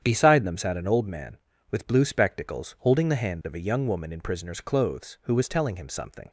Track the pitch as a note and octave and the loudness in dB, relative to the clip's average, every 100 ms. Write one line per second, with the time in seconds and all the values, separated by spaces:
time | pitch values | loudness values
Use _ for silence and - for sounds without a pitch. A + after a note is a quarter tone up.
0 | - A2+ D#3 D3+ F#2 E2+ F#2+ F2 F2+ A#2 | 0 6 6 6 4 -4 -4 -4 2 2
1 | G#2 E2 B1 - _ _ _ - - B2 | 0 -8 -12 -16 _ _ _ -6 2 2
2 | C#3 - G2 - - B1+ - - B2 C3+ | 2 2 2 0 -8 -8 -10 -2 2 4
3 | E3 C3+ G#2+ E2+ E2 E2+ F2+ B2 C3 F2+ | 2 0 -2 -4 -8 -6 -2 -2 0 -2
4 | D#2+ E2 - F2 F2 E2+ - C#3 A2 C2 | -4 -8 -6 -6 -6 -10 -2 0 0 -2
5 | - - - A#2+ B2+ E3 C#3+ F2+ C#2+ - | -12 -12 -2 0 0 -2 -2 -6 -10 -10
6 | - - - | -10 -14 -16